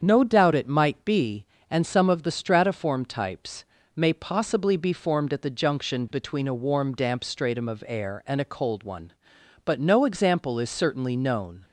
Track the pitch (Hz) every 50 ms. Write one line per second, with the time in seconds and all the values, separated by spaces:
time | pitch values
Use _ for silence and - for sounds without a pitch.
0 | 160 190 214 247 269 226 220 208 185 170 156 139 - 123 143 151 151 147 - _
1 | _ 208 214 196 131 110 101 107 - _ _ _ _ _ - 165 170 - - 202
2 | 185 185 180 170 143 175 - - - - 185 170 180 196 180 - - 160 135 127
3 | 127 - - 113 101 92 92 - _ - - - - _ _ _ _ _ _ 156
4 | 165 160 160 _ - - 185 202 220 - - 214 180 202 196 170 156 185 170 -
5 | - 170 151 147 147 135 143 131 - 143 127 - 165 147 147 135 - - 139 123
6 | 123 110 - 135 - - - 143 135 135 127 120 123 143 143 143 139 135 127 120
7 | 131 120 123 123 - - - - 143 123 120 120 120 117 113 107 - - 120 110
8 | 101 98 101 104 _ - 139 139 143 _ - - 143 120 110 98 - 101 95 85
9 | 82 90 _ _ _ _ _ - - - _ _ _ - 156 123 143 175 202 247
10 | 285 269 190 - 202 180 175 175 - 135 120 117 120 - - - 180 156 - 131
11 | 127 127 123 127 131 135 123 107 95 85 85 92 95 _